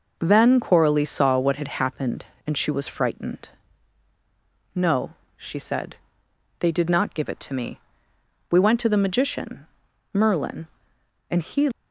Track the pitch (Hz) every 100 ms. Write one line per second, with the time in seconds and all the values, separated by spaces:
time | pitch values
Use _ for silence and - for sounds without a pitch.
0 | _ _ 165 214 240 254 - 175 156 151
1 | 147 - 135 131 135 139 139 - 131 -
2 | 131 117 - _ - 151 - 139 - -
3 | 123 - - - - _ _ _ _ _
4 | _ _ _ _ _ _ _ 180 180 131
5 | 123 - _ _ - 143 - 135 - -
6 | _ _ _ _ _ _ 170 165 165 175
7 | 202 - 143 - - 135 117 127 _ _
8 | _ _ _ _ _ 180 196 233 226 202
9 | 196 214 277 - - - 147 _ _ _
10 | _ 196 220 175 - 151 165 _ _ _
11 | _ _ _ 175 - - 285 - _